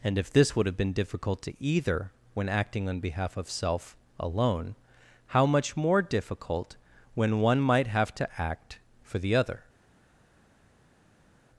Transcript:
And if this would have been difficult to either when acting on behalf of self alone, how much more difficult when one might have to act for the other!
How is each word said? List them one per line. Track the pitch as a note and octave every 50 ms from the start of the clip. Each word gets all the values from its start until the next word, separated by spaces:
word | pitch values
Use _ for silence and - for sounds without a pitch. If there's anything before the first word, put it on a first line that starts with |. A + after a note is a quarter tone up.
| -
And | G#2 G2
if | G2 F#2 -
this | - C#3+ C#3+ - -
would | A#2+ G2+
have | F#2+ F#2
been | - G2 F#2+ F#2
difficult | G2 G2 - - F#2+ - G#2+ F#2+ - -
to | - - _
either | A#2+ C#3+ D#3 F3 - - E2+ E2+ F#2 F#2 _ _ _ - -
when | G#2 G2 F#2+
acting | G2 G#2 G2+ - - G#2+ G2 F#2+
on | F#2 F2+
behalf | F2+ F2+ D#2 F#2 F#2+ F2 -
of | G2 F2 -
self | - - - F2 E2+ E2+ - - - - _ _ _ -
alone, | - F2 E2 G#2 B2 B2 G#2 G2 F2 F#2+ G#2 - _ _ - - - - - _ _ -
how | - B2+ C3+
much | C#3+ D3 C#3+ C#3 - -
more | D#3 D#3 D#3+ F#3 G3
difficult | F3+ - - G#2 - - G2 - - - E2+ E2+ F#2 - - - _ _ - - - _ -
when | A#2+ A2 G#2+ A2 G#2+
one | G#2+ A#2 B2 C#3
might | C#3 C3 B2 B2+ C3+ A#2
have | G#2+ G#2+ G#2+ - -
to | - C3+ - - -
act | E2+ D#2+ E2 - _ _ - - _ _ _ -
for | - - - F#2+
the | F#2 G2 G#2+
other! | B2+ B2 - - - - - _ _ _ _ _ _ _ _ _ _ _ _ _ _ _ _ _ _ _ _ _ _ _ _ _ _ _ _ _ _ _ _ _ _ _ _ _